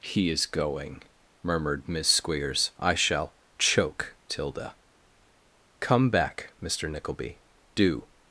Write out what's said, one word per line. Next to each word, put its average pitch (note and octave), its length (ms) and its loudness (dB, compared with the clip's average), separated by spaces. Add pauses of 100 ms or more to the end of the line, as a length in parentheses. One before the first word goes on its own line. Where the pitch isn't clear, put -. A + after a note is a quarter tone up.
'He F#2 280 0
is D#2 160 0
going,' C#2+ 560 -4 (400)
murmured D2+ 440 -2
Miss D#2+ 200 -2
Squeers. C#2+ 720 0
'I F2 160 2
shall - 380 0 (260)
choke, - 560 0 (140)
'Tilda.' - 440 -6 (1040)
'Come B2+ 300 4
back, F2+ 500 0
Mister E2+ 300 -4
Nickleby, D#2 500 -8 (360)
do! F2+ 320 4 (240)